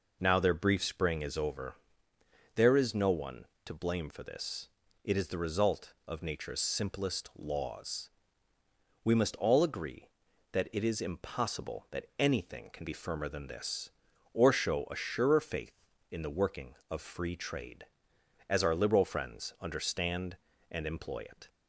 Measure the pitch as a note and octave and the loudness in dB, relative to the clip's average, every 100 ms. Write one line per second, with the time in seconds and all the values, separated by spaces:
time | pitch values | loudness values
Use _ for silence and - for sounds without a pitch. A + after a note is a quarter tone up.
0 | _ _ F#2 F#2 F2+ E2 G2 G2 - - | _ _ 4 6 4 4 2 2 0 0
1 | F2+ D#2+ D2+ D#2 D2+ C#2 C2 - _ _ | 0 0 -4 -2 -2 -4 -10 -10 _ _
2 | _ _ _ _ _ - A#2+ C#3 B2 G#2 | _ _ _ _ _ 6 6 6 4 2
3 | G2 E2+ C#2 B1 - _ - D#2+ F2 F2+ | 4 2 -2 -10 -16 _ -12 -4 -2 -2
4 | D2+ - - G1+ - - - _ _ _ | -4 -8 -12 -10 -10 -10 -14 _ _ _
5 | - G2 F2+ F2+ E2 D#2+ G#2 E2 - _ | -2 0 0 -2 -2 4 4 2 -8 _
6 | - D#2+ E2 D2 - B1 - - G2+ - | -10 -6 -6 -6 -8 -6 -4 -2 -4 -4
7 | F#2+ - - - - D3 A#2+ G#2+ - - | -4 -6 -10 -12 -4 -2 -4 -8 -10 -10
8 | - _ _ _ _ _ _ _ _ _ | -12 _ _ _ _ _ _ _ _ _
9 | A2+ A2+ G#2 - G#2 C3 E3 G#2+ D2 B1+ | 2 4 4 0 4 6 4 -2 -8 -8
10 | - _ _ _ _ G2 F#2 G#2 A2+ G#2+ | -20 _ _ _ _ -2 0 0 0 0
11 | F#2 E2+ - - A2+ - - G#1+ _ C#2+ | -4 -6 -8 -2 -2 -2 -8 -10 _ -10
12 | - - C#3+ B2 - A#1+ G#1+ - D#2+ D2+ | -8 0 2 2 -2 -14 -14 -10 -8 -8
13 | - D#2+ D2 C#2+ C#2 - - - - _ | -6 -4 -4 -6 -10 -10 -8 -8 -10 _
14 | _ _ _ - C3 - - D2 - - | _ _ _ 6 6 6 2 0 -2 -6
15 | - - C3 D3+ - C#2+ A1+ _ _ _ | -6 0 4 4 2 -6 -6 _ _ _
16 | _ E2+ D#2 D#2 F#2+ - B1+ - _ D#2+ | _ -6 -4 0 0 0 -12 -18 _ -8
17 | - - F2 F2 - C2+ B1 - - _ | -8 -4 -4 -4 -6 -8 -10 -14 -20 _
18 | _ _ _ _ - F#2+ F2 E2 G#2 G#2 | _ _ _ _ 0 2 4 4 6 6
19 | F#2 D2+ C2 G#1 - - F2+ D#2 - - | 4 0 -6 -10 -14 -8 -6 -4 -4 -2
20 | F2 F2+ F#2 - _ _ _ E2+ D2+ D#2+ | -2 -2 -4 -10 _ _ _ -6 -4 -6
21 | - A#1+ G#1 - - _ | -6 -8 -10 -18 -20 _